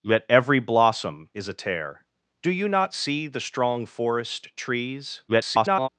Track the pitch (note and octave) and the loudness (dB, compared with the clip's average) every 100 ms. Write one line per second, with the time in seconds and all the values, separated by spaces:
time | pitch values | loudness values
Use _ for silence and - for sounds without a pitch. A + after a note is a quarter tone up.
0 | G#2 A2 - B2 B2+ C3+ A#2 A2+ A2+ G#2+ | 2 0 6 4 6 0 2 4 4 2
1 | F#2+ D2+ D#2+ G#2 G2 F#2 G#2 F2 D2 D2 | -8 -10 -14 -12 -10 -8 -6 -4 -6 -12
2 | _ _ _ _ F3 F3+ G3+ G3 F#3+ - | _ _ _ _ -4 -2 0 0 -2 -4
3 | - D3 D#3 C3+ - - B2 A#2+ A2+ - | -4 -4 -6 -8 -8 -2 -2 -2 -6 -4
4 | A#2 A#2 A#2 - - - - A#2+ B2 C3+ | -2 -2 -4 -10 -12 -12 -6 -4 -4 -10
5 | C#3 - _ A2+ - A2+ A2 F#3+ C3 | -12 -16 _ 0 2 0 2 0 0